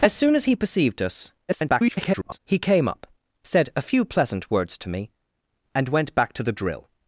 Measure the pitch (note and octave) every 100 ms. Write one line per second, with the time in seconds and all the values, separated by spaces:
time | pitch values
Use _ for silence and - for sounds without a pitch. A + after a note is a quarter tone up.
0 | D4+ - D4 D4+ - B3 G#3 G3+ C3+ -
1 | F#2 - - _ - - C3 B2+ A#3+ -
2 | - F#3+ - - _ F#3+ - F#3+ B2 -
3 | - _ _ _ - F3 C#3+ - - C4
4 | A3 - C3 G2 - G#2 F2 - F#2+ F2+
5 | G#2 _ _ _ _ _ _ C3+ C3 D3+
6 | D#3 - A#2+ - A#2 G#2 F#2+ C2+ _ _